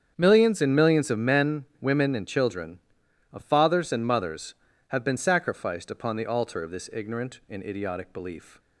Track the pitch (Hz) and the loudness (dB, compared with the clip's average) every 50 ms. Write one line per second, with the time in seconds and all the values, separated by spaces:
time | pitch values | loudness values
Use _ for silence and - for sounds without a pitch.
0 | _ _ _ - 170 185 214 220 226 226 214 - 147 135 135 147 156 165 160 156 | _ _ _ 2 6 6 8 8 6 4 2 2 0 2 4 4 6 6 4 4
1 | 139 - 120 104 113 127 135 143 143 147 151 147 135 _ _ _ - 135 139 147 | 2 0 -2 0 2 2 2 2 2 0 -2 -6 -8 _ _ _ -2 0 2 2
2 | 139 139 135 110 92 - - 143 131 117 95 90 82 80 85 85 _ _ _ _ | 2 0 0 -4 -6 -4 0 0 0 0 -2 -4 -10 -10 -14 -20 _ _ _ _
3 | _ _ _ _ _ _ - 123 - _ 151 147 156 165 170 180 160 - 131 117 | _ _ _ _ _ _ -18 -18 -2 _ 4 4 6 4 4 0 0 -2 -4 -2
4 | 117 120 123 117 90 82 78 78 - - - _ _ _ _ _ _ _ - 135 | 0 0 0 0 0 -4 -8 -10 -14 -16 -18 _ _ _ _ _ _ _ -6 -4
5 | 120 143 131 123 - 190 180 175 - - 101 - - 101 87 87 - - 107 _ | -2 -2 -4 0 2 2 2 2 0 -2 -6 -4 -6 -6 -6 -6 -8 -12 -12 _
6 | - 117 110 110 113 107 117 120 117 - - 87 82 82 87 90 - - - 113 | -6 -4 -4 -4 -4 -2 -2 -2 -2 -2 -4 -8 -8 -6 -8 -10 -10 -10 -10 -10
7 | 101 110 117 117 123 127 - - _ _ 117 95 95 104 98 101 101 95 90 90 | -8 -6 -6 -6 -6 -8 -12 -18 _ _ -12 -10 -8 -8 -8 -6 -4 -4 -6 -6
8 | 90 _ _ 95 90 90 85 76 - - - _ _ _ _ _ | -10 _ _ -10 -10 -10 -10 -12 -16 -20 -20 _ _ _ _ _